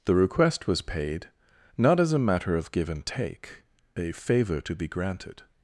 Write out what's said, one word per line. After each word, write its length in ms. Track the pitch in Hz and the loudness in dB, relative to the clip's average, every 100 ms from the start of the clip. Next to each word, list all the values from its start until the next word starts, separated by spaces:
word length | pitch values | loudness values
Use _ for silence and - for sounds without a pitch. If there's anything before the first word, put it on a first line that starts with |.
The 100 | - | 4
request 520 | 90 95 - 165 - - | 4 4 4 2 2 -2
was 140 | 85 | -2
paid, 480 | - 85 73 82 - _ _ _ _ - | -2 -4 -4 -6 -10 _ _ _ _ 2
not 220 | 123 175 | 4 4
as 120 | 165 | 4
a 80 | 156 | 2
matter 360 | 117 90 - | 2 2 2
of 160 | 82 78 | -2 0
give 180 | 87 80 | -4 -2
and 160 | 78 | -6
take, 580 | - - 101 - - - _ _ _ | -6 -6 -6 -8 -18 -20 _ _ _
a 160 | - 85 | -8 -8
favor 480 | - - 120 104 76 | -8 0 2 2 -2
to 140 | - | -4
be 140 | 85 80 | -6 -6
granted. 540 | 90 92 90 - - - _ | -4 -4 -6 -12 -18 -20 _